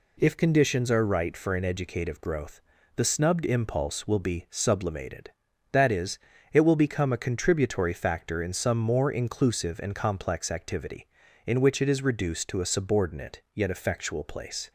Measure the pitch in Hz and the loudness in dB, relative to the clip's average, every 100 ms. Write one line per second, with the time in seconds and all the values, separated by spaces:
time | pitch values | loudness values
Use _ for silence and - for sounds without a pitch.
0 | _ - 156 - 170 151 139 127 123 113 | _ 0 0 4 4 6 4 2 2 2
1 | 107 90 85 - 101 92 92 90 90 90 | 4 2 0 -4 -2 0 0 -4 -4 -4
2 | 82 73 87 78 73 - _ _ _ - | -4 -6 -6 -6 -6 -16 _ _ _ -2
3 | 117 - 151 175 147 120 110 78 71 - | -2 2 2 2 0 0 0 -2 -4 -4
4 | - 104 92 85 - - - 95 87 78 | -2 0 0 -4 -6 -2 0 0 -2 -6
5 | 65 - - _ _ _ _ 135 135 95 | -10 -14 -18 _ _ _ _ 2 4 2
6 | 92 - _ _ _ 147 160 156 147 - | -2 -8 _ _ _ 6 6 4 2 2
7 | 139 120 - 120 - 165 123 - 87 85 | 0 0 -2 0 2 2 2 2 -2 0
8 | 92 82 - 82 85 90 123 117 113 123 | -2 -2 -4 -4 -4 -2 0 0 2 2
9 | 139 120 120 - 131 - 85 82 101 98 | 0 -2 -4 2 0 2 -6 -6 -8 -2
10 | 110 98 - 85 - 82 - 90 - - | -2 -2 -4 -4 -4 -8 -6 -6 -6 -12
11 | - _ _ _ - 123 135 - 139 135 | -16 _ _ _ -2 4 4 4 0 2
12 | 135 113 90 82 - 98 87 - 95 104 | 0 0 -2 -4 -4 -4 -2 -2 2 2
13 | 87 71 64 - _ - 95 90 - 87 | 2 -4 -12 -16 _ -4 -4 -2 -4 -4
14 | - 78 - - 60 - - | -6 -6 -8 -10 -10 -12 -10